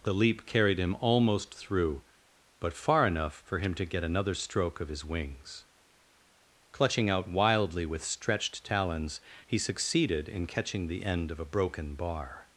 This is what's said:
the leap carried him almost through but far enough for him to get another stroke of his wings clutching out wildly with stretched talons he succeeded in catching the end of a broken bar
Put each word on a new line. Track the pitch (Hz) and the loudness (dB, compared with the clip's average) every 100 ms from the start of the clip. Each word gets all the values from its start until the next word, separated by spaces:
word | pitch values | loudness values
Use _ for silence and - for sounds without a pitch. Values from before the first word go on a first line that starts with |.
the | - | 0
leap | 95 113 110 - | 4 2 2 0
carried | 117 104 95 | 4 4 4
him | 90 101 | 0 2
almost | 117 120 113 104 - | 4 6 4 2 -2
through | - - 95 82 69 - _ _ _ _ _ | -16 -2 0 2 -2 -12 _ _ _ _ _
but | 85 | -6
far | - - 156 | -2 2 6
enough | 117 82 78 - | 6 2 -2 -6
for | - 90 | -6 -2
him | 95 | -2
to | 85 | -2
get | 90 90 | -2 -2
another | 82 90 98 | 0 0 0
stroke | 87 - 101 87 - | -2 -2 0 0 -2
of | 76 | -8
his | 76 | -6
wings | 76 82 71 67 - - - _ _ _ _ _ _ _ _ _ _ | -4 -4 -4 -8 -16 -18 -20 _ _ _ _ _ _ _ _ _ _
clutching | - 135 - 107 | 0 2 4 2
out | 95 90 | 0 0
wildly | 90 107 110 98 85 | 2 4 4 2 -2
with | 80 80 | -4 -4
stretched | - - - 104 - - | -6 -4 -2 0 -2 -8
talons | - 101 92 82 78 - - - - | -2 0 0 -2 -4 -8 -16 -20 -4
he | 110 | -2
succeeded | - 98 - 165 151 80 76 | -2 -4 0 2 2 0 -2
in | 98 | -6
catching | 87 - 110 101 82 | -4 -4 -4 -4 -4
the | 90 | -4
end | 101 87 80 | -2 -2 -2
of | 80 | -6
a | 80 | -4
broken | 104 92 - 76 73 | 0 0 -2 -8 -6
bar | 87 82 69 - - | -6 -6 -8 -14 -20